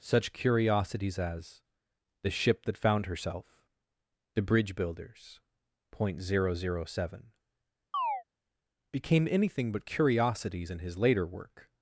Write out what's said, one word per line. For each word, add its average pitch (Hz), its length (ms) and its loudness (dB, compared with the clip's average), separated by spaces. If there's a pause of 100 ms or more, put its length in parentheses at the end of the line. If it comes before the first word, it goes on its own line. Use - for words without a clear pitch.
Such - 300 2
curiosities 104 840 2
as 85 420 -6 (600)
The 98 80 0
Ship - 340 0
that 104 100 -2
Found 107 300 2
Herself, - 640 -8 (680)
The 107 80 0
Bridge 104 320 2
Builders, - 680 -8 (500)
point 95 280 -2
zero 92 360 2
zero 87 300 -4
seven, - 480 -8 (1600)
became 160 380 2
anything 180 440 0
but 101 140 -4
curiosities 113 840 0
in 87 100 -8
his 87 180 -8
later 104 280 4
work. - 440 -14 (120)